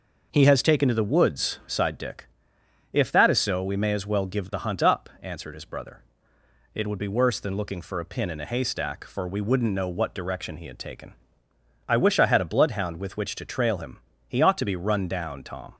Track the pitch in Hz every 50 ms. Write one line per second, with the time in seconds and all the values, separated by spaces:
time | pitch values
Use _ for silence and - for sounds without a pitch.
0 | _ _ _ _ _ _ - 147 139 139 143 135 - - 156 143 147 127 117 110
1 | 107 101 135 175 160 104 71 69 - - - - - - - - 92 80 80 -
2 | 76 60 - - - _ _ _ _ _ _ _ _ _ _ _ _ _ - 147
3 | 131 - - 180 220 214 135 - - 104 92 92 95 95 98 98 107 104 104 104
4 | 95 101 104 101 98 92 95 104 90 - - 92 - 110 101 87 151 180 - -
5 | _ - - - - 92 87 - - 78 73 78 76 _ - 71 62 - - -
6 | _ _ _ _ _ _ _ _ _ _ _ _ _ _ _ 107 104 104 104 95
7 | 107 98 98 120 127 123 113 - - 98 95 101 101 - 98 87 - - 98 87
8 | 82 - - 127 107 87 82 76 73 - 117 127 127 - - - 76 73 71 -
9 | - - - 101 92 90 92 104 101 107 127 127 120 110 98 95 95 92 87 90
10 | 110 - - 98 87 90 92 92 - - 82 78 82 69 62 - - 78 65 -
11 | - 50 - _ _ _ _ _ _ _ _ _ _ _ _ _ _ - 120 120
12 | 160 202 - - 127 101 123 107 90 82 107 120 151 151 107 110 95 87 82 82
13 | 95 95 - - 101 - - - - - - - 120 117 104 85 85 65 58 -
14 | _ _ _ _ _ _ - 120 151 185 185 - 123 101 95 87 87 104 107 101
15 | 95 85 92 90 85 78 71 69 64 - - 65 62 - -